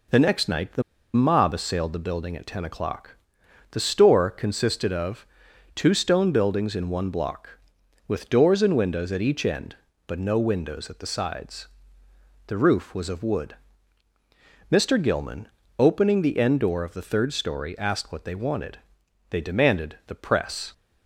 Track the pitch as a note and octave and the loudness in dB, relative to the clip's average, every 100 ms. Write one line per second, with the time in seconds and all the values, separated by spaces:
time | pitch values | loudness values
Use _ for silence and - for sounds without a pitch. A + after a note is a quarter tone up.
0 | _ B2 E3 G3+ - D#2 G2 - - _ | _ 4 4 2 -2 -2 -4 -6 -6 _
1 | _ A#2 C3+ E3 F2+ F2 - F2+ E2 E2+ | _ 2 4 4 2 0 -4 -2 -2 -4
2 | F#2 E2+ E2+ E2+ - G2+ E2 - E2+ - | -4 -4 -6 -10 -10 -10 -10 -6 -8 -8
3 | - - _ _ _ - _ - - - | -14 -20 _ _ _ -20 _ -6 -4 6
4 | G#3 G#2+ F2+ - G#2 - A#2 - G#2 F#2 | 8 8 4 -2 -4 0 -2 0 -2 -2
5 | F#2 A2 - _ _ _ _ - D3+ G3 | -4 -6 -16 _ _ _ _ 0 2 2
6 | - F3+ F#3+ B2 G2+ G2 G#2+ G2+ F2 F2+ | 2 2 4 2 2 0 -2 -4 -4 -4
7 | F#2+ F2 C#2+ - - - _ _ _ _ | -4 -4 -4 -6 -18 -20 _ _ _ _
8 | - G#2 - A#2+ D#3+ G3 G#3 D3 F#2+ E2+ | -6 -6 2 4 6 4 2 2 0 -2
9 | F2+ F#2+ A#2 D3 G#2 D2 - - _ _ | -4 -2 -2 0 -2 -4 -10 -18 _ _
10 | - F2 F#2+ A2 A2+ F#2+ D2+ C#2+ - - | -10 -6 0 0 2 0 -4 -10 -12 -12
11 | F#2 - F2+ - - - - - - - | -10 -6 -6 -6 -12 -18 -18 -20 -20 -20
12 | _ _ _ _ - G2+ D#3 A2 - F#2+ | _ _ _ _ -8 2 2 2 -2 -10
13 | F2 F2+ A2+ G2 C#2 - _ _ _ _ | -8 -6 -4 -4 -6 -16 _ _ _ _
14 | _ _ _ _ _ _ _ F3 - C4 | _ _ _ _ _ _ _ 2 4 0
15 | C3+ D2+ C#2 C2 A2+ _ _ - C#3 D#3+ | 2 0 -4 -10 -14 _ _ 4 4 4
16 | G3+ G3+ D3+ - A#2+ C#3 G#2+ F2 E2+ F#2 | 2 2 2 2 2 2 0 -2 -6 -10
17 | - G#2+ C3 - - C#2+ D2 - G2+ G2 | -4 -2 0 -4 -6 -6 -8 -6 -4 -4
18 | - E2 - F2+ B2+ C3 - - _ _ | -8 -12 -10 -6 -4 -6 -8 -14 _ _
19 | _ _ _ F2+ D#2+ F#2+ C#3+ F#2 D#2 - | _ _ _ -6 -2 2 2 2 -4 -12
20 | - - - G2 - - - _ _ _ | -18 -16 -2 -2 0 -10 -12 _ _ _